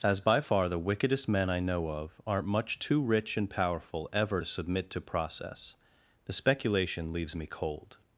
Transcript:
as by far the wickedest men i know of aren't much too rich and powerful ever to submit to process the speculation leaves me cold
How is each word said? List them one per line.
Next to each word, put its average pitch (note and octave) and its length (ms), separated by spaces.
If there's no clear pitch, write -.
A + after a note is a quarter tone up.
as G2+ 160
by A2 220
far G2 300
the F2 100
wickedest G#2 480
men F#2+ 220
i F2+ 100
know F2+ 300
of D2+ 360
aren't G2 220
much G#2+ 320
too D3+ 220
rich A2 360
and G2+ 140
powerful E2+ 600
ever G2+ 280
to F2 80
submit F2+ 460
to F2+ 100
process - 760
the - 80
speculation F#2+ 800
leaves E2+ 240
me D#2 100
cold - 520